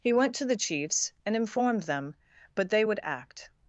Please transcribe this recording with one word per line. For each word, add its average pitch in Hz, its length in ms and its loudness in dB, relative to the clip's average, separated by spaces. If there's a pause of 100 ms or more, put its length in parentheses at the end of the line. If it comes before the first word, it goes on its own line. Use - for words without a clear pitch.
He 240 120 2
went 254 220 4
to 285 100 -4
the 247 100 2
chiefs, - 580 -2 (140)
and 208 80 0
informed 226 480 0
them, 143 320 -4 (400)
but 190 160 0
they 214 120 4
would 214 220 0
act. 139 460 -10 (180)